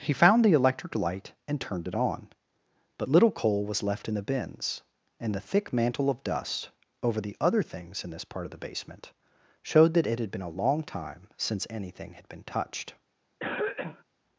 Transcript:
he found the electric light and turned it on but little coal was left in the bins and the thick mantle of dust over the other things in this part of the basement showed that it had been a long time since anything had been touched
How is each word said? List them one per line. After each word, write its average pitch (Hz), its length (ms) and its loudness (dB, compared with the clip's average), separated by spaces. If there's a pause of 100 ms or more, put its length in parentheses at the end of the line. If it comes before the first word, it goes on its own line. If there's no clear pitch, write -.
he - 120 0
found 214 300 8
the 208 100 8
electric 139 420 4
light 95 380 -2 (120)
and 147 140 -4
turned 87 260 -6
it 90 80 -4
on 110 360 -2 (680)
but 117 140 -4
little 185 240 6
coal 104 340 2
was 104 160 -4
left 104 240 -2
in 110 80 -2
the 104 80 -2
bins - 600 -6 (360)
and 110 160 -4
the 98 60 -4
thick - 320 -2
mantle 123 360 0
of 131 140 -2
dust - 460 -4 (340)
over 110 180 0
the 101 200 -8
other 190 240 2
things 87 400 -10
in 90 60 -8
this 80 140 -10
part 90 200 -8
of 85 80 -10
the 80 120 -12
basement - 460 -12 (500)
showed 160 340 6
that 165 120 4
it 117 140 -2
had 110 100 -2
been 95 180 -6
a 82 80 -8
long 135 280 0
time 80 420 -10 (100)
since - 320 -4
anything 90 440 -10
had - 160 -20
been 87 160 -16
touched - 500 -6 (1400)